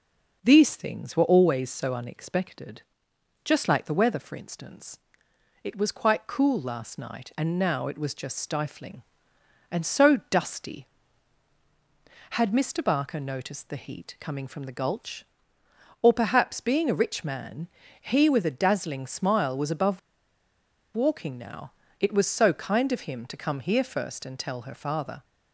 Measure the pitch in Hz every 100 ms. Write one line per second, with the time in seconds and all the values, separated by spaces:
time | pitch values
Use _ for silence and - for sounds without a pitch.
0 | _ _ _ _ 214 302 294 - - 113
1 | - - 170 180 175 131 131 - 135 123
2 | 120 - - 180 185 - 127 107 _ _
3 | _ _ _ _ - 294 - 143 - 156
4 | 233 170 - - 101 - - - - -
5 | _ _ _ _ _ _ 202 196 208 -
6 | 220 220 - - 277 233 127 120 113 -
7 | 123 120 - - 160 175 185 135 131 143
8 | 147 - 135 - - 151 151 - 123 -
9 | _ _ _ _ _ _ _ 175 160 -
10 | 285 262 _ 180 - - - - - _
11 | _ _ _ _ _ _ _ _ _ _
12 | _ - - - 226 233 277 - 277 147
13 | 139 156 135 131 - 139 - 143 - 147
14 | - - - 139 135 151 135 127 131 220
15 | - - _ _ _ _ _ _ - _
16 | 233 233 208 240 - - - 285 320 156
17 | 220 - 156 135 117 120 170 _ - -
18 | - 269 302 254 165 127 190 208 170 135
19 | 131 - 185 214 143 131 147 156 190 185
20 | _ _ _ _ _ _ _ _ _ 220
21 | 277 302 151 123 107 - 139 _ _ _
22 | 202 208 190 - 214 - - 214 269 262
23 | - 127 120 - - 139 123 233 262 -
24 | 123 - 135 131 - 123 127 127 147 156
25 | 135 123 _ _ _